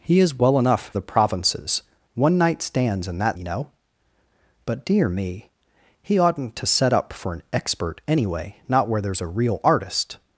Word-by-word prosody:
He 175 +2 +4
is 180 -7 +4
well 130 +2 +4
enough 125 -3 +1
the 100 - -3
provinces 95 -2 +1 0.3
one 150 +8 +3
night 165 -1 +2
stands 110 -9 -1
and 90 0 -7
that 110 -5 0
you 90 - -11
know 85 -1 -6 1.0
but 120 +4 -5
dear 195 -2 +3
me, 90 +2 -6 0.5
he 200 -1 0
oughtn't 145 -10 +1
to - - -5
set - - +4
up - - +1
for - - -7
an - - -11
expert 85 -2 -3
anyway 100 - -1
not 130 -1 +3
where 110 -2 -1
there's 95 -2 -3
a 90 - -5
real 115 +8 -1
artist. - - +1
115 Hz, 180 wpm, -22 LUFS, 95-145 Hz, 1.0 s, He